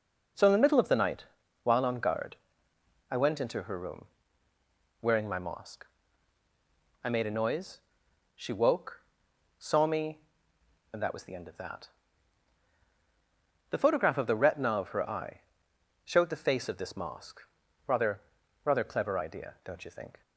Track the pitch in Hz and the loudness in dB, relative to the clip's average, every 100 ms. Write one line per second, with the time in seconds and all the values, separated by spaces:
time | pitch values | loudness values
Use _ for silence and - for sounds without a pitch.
0 | _ _ _ - 202 202 285 285 185 117 | _ _ _ 6 6 8 6 6 4 2
1 | 95 69 - _ _ _ 120 120 131 123 | 2 0 -12 _ _ _ 2 2 2 0
2 | 107 - - - _ _ _ _ _ _ | 0 -2 -6 -12 _ _ _ _ _ _
3 | _ 127 143 151 123 110 95 92 87 53 | _ 0 0 0 -4 -6 -6 -6 -6 -10
4 | - _ _ _ _ _ _ _ _ _ | -18 _ _ _ _ _ _ _ _ _
5 | 113 110 107 92 90 82 - - - _ | 0 0 0 -4 -6 -10 -14 -20 -20 _
6 | _ _ _ _ _ _ _ _ _ _ | _ _ _ _ _ _ _ _ _ _
7 | 123 117 107 107 113 151 190 - _ _ | -4 -2 -2 -2 -2 -2 -8 -20 _ _
8 | _ _ _ _ - 104 117 175 - - | _ _ _ _ -8 2 4 4 -4 -20
9 | _ _ _ _ _ _ - 156 156 156 | _ _ _ _ _ _ 0 2 4 0
10 | 156 156 _ _ _ _ _ _ _ 107 | -2 -10 _ _ _ _ _ _ _ -4
11 | 104 - - 90 87 - 92 - - _ | -4 -4 -10 -12 -12 -12 -12 -12 -16 _
12 | _ _ _ _ _ _ _ _ _ _ | _ _ _ _ _ _ _ _ _ _
13 | _ _ _ _ _ _ _ - 285 320 | _ _ _ _ _ _ _ 2 2 4
14 | 185 139 117 110 143 151 127 107 90 107 | 2 2 0 4 4 4 0 0 -2 -4
15 | - 104 - - _ _ _ _ _ _ | -4 -6 -8 -14 _ _ _ _ _ _
16 | - 175 170 151 - 131 - 95 92 - | 0 2 2 -2 -2 0 -4 -6 -8 -6
17 | 85 60 - - - _ _ _ - 123 | -8 -10 -18 -20 -20 _ _ _ -4 0
18 | 110 101 _ _ _ _ 151 135 107 107 | 0 -2 _ _ _ _ 0 0 0 -2
19 | 104 92 80 - - - - 85 87 - | -2 -2 -4 -10 -14 -14 -14 -12 -14 -14
20 | - - _ | -14 -16 _